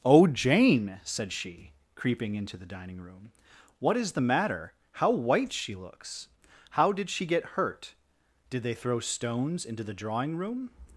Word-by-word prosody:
"Oh, 150 +7 +11
Jane!" 130 - +4
said 95 +3 -4
she, 85 -4 -8 0.2
creeping 115 -4 -2
into 105 0 -7
the 95 - -17
dining 90 0 -13
room, 95 +5 -19 0.5
"What 205 - +2
is 220 -9 -2
the 145 - -1
matter? 125 0 +1 0.2
How - - +2
white 225 - +2
she 105 - -4
looks! 90 -1 -12 0.4
How - - +4
did 200 -2 -5
she 190 -1 -2
get 170 0 +1
hurt? - - -3 0.6
Did 125 -2 -5
they 120 -1 -2
throw 120 +1 -2
stones 125 +8 -3
into 115 0 -8
the 110 0 -9
drawing 115 - -4
room?" 240 +8 -6
120 Hz, 165 wpm, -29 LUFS, 100-170 Hz, 0.6 s, Oh